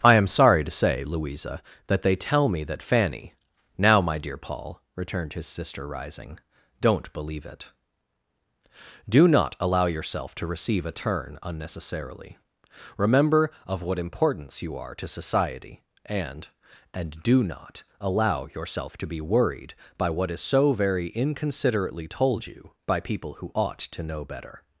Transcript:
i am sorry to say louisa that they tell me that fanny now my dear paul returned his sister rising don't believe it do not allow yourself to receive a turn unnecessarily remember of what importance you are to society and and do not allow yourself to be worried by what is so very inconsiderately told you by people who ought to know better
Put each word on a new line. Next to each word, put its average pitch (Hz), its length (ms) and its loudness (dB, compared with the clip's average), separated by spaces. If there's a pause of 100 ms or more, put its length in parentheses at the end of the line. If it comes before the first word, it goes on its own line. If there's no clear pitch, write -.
i 120 120 10
am 101 120 6
sorry 101 360 6
to 76 80 -4
say 71 320 0
louisa 73 580 -6 (260)
that 98 140 0
they 95 140 2
tell 143 340 0
me 82 140 -2
that 73 180 -6
fanny 82 540 0 (420)
now 104 240 8
my 82 160 0
dear 71 200 -6
paul - 440 -10 (140)
returned 90 380 -6
his 85 120 -6
sister - 420 -8
rising 71 520 -10 (420)
don't 104 320 2
believe 76 320 -6
it - 260 -14 (1400)
do 135 200 8
not 120 320 4
allow 90 260 2
yourself 80 500 -4
to - 120 -6
receive 85 400 -2
a 82 40 -4
turn 76 520 -4
unnecessarily 78 960 -8 (580)
remember 147 540 4 (160)
of 92 160 -2
what 87 160 0
importance 85 640 -2
you 78 120 -6
are 64 200 -10
to - 120 -8
society 85 760 -2 (240)
and 78 400 -6 (480)
and 80 260 -6
do 123 220 4
not - 400 -8 (180)
allow 95 540 0
yourself - 420 -6
to 92 100 -6
be 80 140 -6
worried 85 540 0 (220)
by 90 120 2
what 85 220 -2
is 78 100 -4
so 139 320 4
very 95 360 0
inconsiderately 117 1000 -2
told 127 400 0
you - 260 -18 (120)
by 90 140 2
people 85 360 -6
who 87 180 -10
ought - 260 -2
to - 240 -8
know 78 220 -6
better - 380 -12 (180)